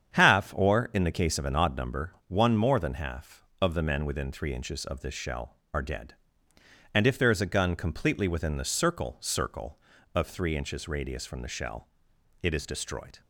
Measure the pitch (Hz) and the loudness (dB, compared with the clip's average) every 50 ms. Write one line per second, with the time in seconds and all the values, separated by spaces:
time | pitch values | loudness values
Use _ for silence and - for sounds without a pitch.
0 | _ _ - - 185 151 104 98 - - - - 95 98 101 117 127 - - 98 | _ _ 4 6 8 8 8 6 2 -2 -2 4 4 6 6 4 2 0 0 2
1 | 90 82 - - 90 80 - - 69 69 67 76 87 80 65 67 64 62 64 67 | 2 2 2 2 0 0 0 0 -2 0 2 2 2 2 0 -2 -6 -4 -4 -6
2 | 76 85 - _ _ _ 90 95 113 120 113 104 110 131 139 113 82 67 64 69 | -6 -8 -10 _ _ _ 2 2 4 4 4 4 4 4 2 2 0 -2 -4 -4
3 | 78 65 62 67 - - - - _ _ _ _ 95 92 80 87 78 78 71 71 | -6 -8 -8 -10 -14 -18 -20 -20 _ _ _ _ 0 0 2 2 2 2 2 0
4 | 76 73 69 73 69 69 69 - 82 73 65 62 64 - 76 - - - 73 69 | 0 -2 -2 -4 -4 -6 -6 -6 -4 -4 -4 -6 -6 -8 -8 -8 -8 -8 -8 -8
5 | - 69 - - - - 60 60 58 - _ _ _ _ - - 67 69 76 - | -8 -8 -8 -8 -8 -6 -6 -8 -8 -12 _ _ _ _ -6 -4 -4 -4 -6 -8
6 | 57 - - _ _ _ _ _ _ _ _ - _ - - - - - - 107 | -10 -16 -20 _ _ _ _ _ _ _ _ -20 _ -20 -20 -20 -20 0 2 4
7 | 107 135 127 - 135 120 110 87 104 85 - 101 92 90 87 - - 82 73 - | 4 4 4 4 4 4 4 4 0 0 2 2 2 2 0 0 -2 -4 -4 0
8 | - 156 - - 104 90 85 80 - 78 73 69 65 - - - - 170 170 - | 0 -2 0 2 0 0 0 0 -2 -2 -2 -2 -4 -4 -2 0 0 0 0 -2
9 | 76 60 - _ - - - - 65 57 - - 55 - - _ _ _ - - | -8 -8 -8 _ -8 -4 -2 -2 -2 -2 -4 -10 -12 -12 -14 _ _ _ -20 -20
10 | _ _ _ 87 87 - - - 92 82 78 71 71 - - 71 - 80 76 73 | _ _ _ -2 -2 -2 -4 -2 -2 0 0 -2 -2 -4 -8 -8 -6 -4 -4 -4
11 | 67 65 64 64 - - 69 65 62 - - - 65 58 55 57 - _ _ _ | -4 -4 -6 -8 -8 -10 -8 -8 -8 -8 -8 -6 -6 -8 -8 -10 -14 _ _ _
12 | _ _ _ _ _ _ _ _ - 87 76 73 - - 67 - - - - 52 | _ _ _ _ _ _ _ _ -2 0 0 -2 -4 -6 -8 -8 -8 -8 -10 -10
13 | - - - - _ | -10 -14 -20 -20 _